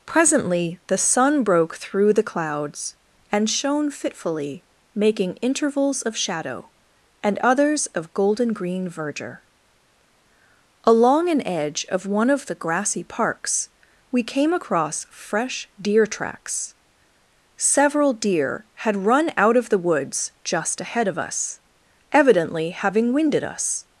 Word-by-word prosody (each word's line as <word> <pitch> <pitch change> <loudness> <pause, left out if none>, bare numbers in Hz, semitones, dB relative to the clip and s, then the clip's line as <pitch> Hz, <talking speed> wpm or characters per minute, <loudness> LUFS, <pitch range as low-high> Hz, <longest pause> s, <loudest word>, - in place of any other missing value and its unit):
Presently 180 - +3
the 190 - +1
sun 260 +8 +4
broke 170 -6 +2
through 205 +2 +2
the 220 - +3
clouds, 150 -5 -5 0.4
and 210 +1 +1
shone 285 +5 0
fitfully, 170 - -7 0.3
making 210 -4 0
intervals 275 +1 -1
of 230 0 -5
shadow, - - -4 0.5
and 205 -1 0
others 285 +6 +3
of 165 -2 -8
golden 215 +4 +1
green 185 -2 -5
verdure. 155 -4 -9 1.4
Along 250 +9 +5
an 285 -8 0
edge 150 -2 -3
of 190 +1 -3
one 215 +5 +1
of 280 -1 +1
the 175 - -6
grassy 175 +4 -2
parks 180 - -2 0.4
we 250 -2 +1
came 275 +6 0
across 355 0 -2
fresh 245 +6 -5
deer 210 +3 +3
tracks. 200 - -6 0.8
Several 290 0 +4
deer 210 - -2
had 210 -4 -2
run 280 +7 +4
out 215 +4 +5
of 245 -2 +2
the 210 - +3
woods 175 -3 -1
just - - -2
ahead 235 -3 -2
of 190 - -3
us, - - -3 0.5
evidently 170 - +4
having 220 +6 0
winded 300 +1 +2
us. - - -3
215 Hz, 130 wpm, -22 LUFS, 180-275 Hz, 1.4 s, Along